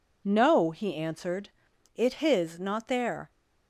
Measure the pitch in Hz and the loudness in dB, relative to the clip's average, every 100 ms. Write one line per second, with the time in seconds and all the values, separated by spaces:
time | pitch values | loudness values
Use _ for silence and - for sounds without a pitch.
0 | _ _ 196 208 262 311 165 160 196 147 | _ _ 0 4 6 4 2 -2 -6 -4
1 | 160 156 180 185 202 _ _ _ _ - | -6 -6 -6 -8 -10 _ _ _ _ -2
2 | 240 - 311 226 165 170 190 214 226 254 | -2 0 2 2 0 -4 -4 -4 -2 -2
3 | 240 147 151 _ _ _ | -2 -6 -12 _ _ _